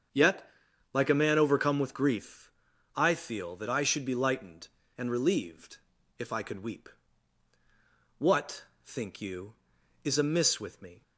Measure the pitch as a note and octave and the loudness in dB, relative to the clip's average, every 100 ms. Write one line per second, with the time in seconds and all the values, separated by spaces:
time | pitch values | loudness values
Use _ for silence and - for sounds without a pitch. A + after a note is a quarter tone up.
0 | _ C3+ D#3+ F#3+ - _ _ _ _ C3+ | _ 4 4 4 -14 _ _ _ _ 0
1 | C3+ C#3+ D#3 D3+ D3 C#3 D3 C#3+ C3 - | 4 4 4 4 4 4 2 0 -2 0
2 | C#3+ G#2+ - - - _ _ _ _ - | 0 0 -6 -20 -20 _ _ _ _ 0
3 | D#3+ E3 - G#2+ F2 F2+ G#2+ C3 C#3+ D3+ | 2 0 -4 -8 -6 -8 -4 0 0 -2
4 | C3 B2 C3 C3+ F#2+ E2 - _ _ - | -2 0 0 0 -6 -20 -20 _ _ -8
5 | B2 A#2+ C#3+ F#3 F2 D#2+ - - _ _ | -4 0 2 0 -2 -14 -20 -20 _ _
6 | _ _ - A2+ G2+ G2+ A2 F#2+ - _ | _ _ -8 -6 -6 -8 -8 -10 -16 _
7 | _ _ _ _ _ _ _ _ _ _ | _ _ _ _ _ _ _ _ _ _
8 | _ _ D3 D3+ - - - _ - - | _ _ 2 2 0 -16 -20 _ -12 -8
9 | G#2 - G2+ F#2 G2+ - _ _ _ _ | -8 -8 -8 -8 -12 -18 _ _ _ _
10 | D3 C3+ D3 E3 D#3 - G2 - F#2 F2 | -4 -2 0 2 0 -2 -8 -14 -20 -20
11 | _ | _